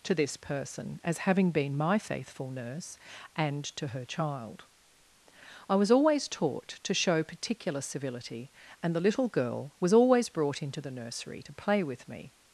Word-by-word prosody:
To 195 - +1
this 150 -5 +1
person, 140 -2 -7
as 170 +3 -1
having 190 -1 +5
been 140 -4 0
my 175 +8 +3
faithful 135 -8 -8
nurse, 130 +6 -9 0.4
and 145 -3 -1
to 155 +2 -6
her 130 -1 -8
child, 135 -3 -6 1.0
I 195 - +4
was 205 +3 +4
always 290 +3 +6
taught - - -4
to 195 - -1
show 170 -2 +4
particular 170 - -5
civility, 130 -2 -7 0.3
and 170 -1 -1
the 165 - +1
little 220 +6 +3
girl 130 - -2
was 180 +3 +3
always 240 0 +8
brought 145 - -2
into 145 +1 -7
the 140 -2 -9
nursery 120 -1 -9
to - - -16
play 205 +5 +1
with 130 -6 -8
me. - - -14
155 Hz, 170 wpm, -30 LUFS, 135-195 Hz, 1.0 s, always